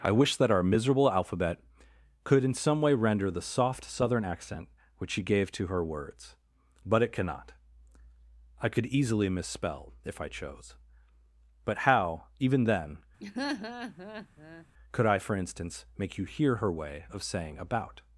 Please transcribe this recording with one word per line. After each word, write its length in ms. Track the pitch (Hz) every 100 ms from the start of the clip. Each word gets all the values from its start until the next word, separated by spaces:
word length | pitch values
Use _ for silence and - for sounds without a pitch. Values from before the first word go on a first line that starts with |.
I 80 | -
wish 240 | 110 143 -
that 120 | 127
our 140 | 98
miserable 480 | 92 107 123 135 139
alphabet 480 | 95 90 87 85 - - _ - _ - _
could 200 | - 135
in 120 | 131
some 260 | 127 156 151
way 140 | 147
render 340 | 135 110 107 98
the 120 | 87
soft 440 | - - 123 127
Southern 400 | - - 123 120
accent 460 | 95 87 - 101 73 _ _ _
which 140 | 95
she 120 | -
gave 280 | 90 101 95
to 160 | - 92
her 160 | 92
words. 540 | 82 76 71 - - - _ _ _ _
But 180 | 95 110
it 80 | 117
cannot. 420 | - 90 67 - - - - - - - - - - - -
I 80 | 113
could 160 | - 113
easily 420 | 135 127 107 98
misspell, 640 | 90 - - 87 71 - -
if 160 | - -
I 80 | 73
chose; 460 | - 71 - - - - - _ _ _ _ _ _
but 140 | - 104
how, 460 | 135 123 90 82 - -
even 240 | 127 135
then, 360 | 113 98 76 - _ _ 202 233 285 254 214 240 233 160 190 220 - - 156 165 - - -
could 160 | - 110
I, 120 | 98
for 160 | -
instance, 500 | 101 90 - 85 - - -
make 200 | 98 -
you 80 |
hear 320 | 92 - 147 113
her 140 | 107
way 340 | 80 76 71 -
of 120 | 101
saying 340 | - 92 80 73
"about"? 460 | - 117 - - _